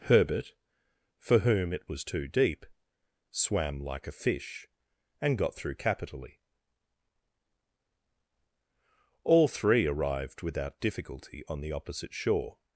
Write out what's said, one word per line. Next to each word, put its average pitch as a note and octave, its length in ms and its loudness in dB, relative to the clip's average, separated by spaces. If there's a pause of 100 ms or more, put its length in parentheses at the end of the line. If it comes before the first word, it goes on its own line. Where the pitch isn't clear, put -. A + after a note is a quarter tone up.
Herbert, E2+ 480 4 (640)
for A#2 200 4
whom G2 320 2
it - 160 -6
was D2 160 -8
too D2 280 -4
deep, A#2+ 360 0 (640)
swam D2+ 520 -2
like C#2 240 -8
a E2 60 -10
fish, - 540 -4 (540)
and C#3+ 160 0
got F#2 180 0
through C#2 200 -6
capitally. C#2+ 640 -6 (2750)
All E3 240 8
three G#2+ 380 4
arrived C#2 540 -2
without D2 380 -6
difficulty - 680 -6
on D2 140 -6
the D2+ 100 -6
opposite - 400 -8
shore. D#2+ 460 -2 (160)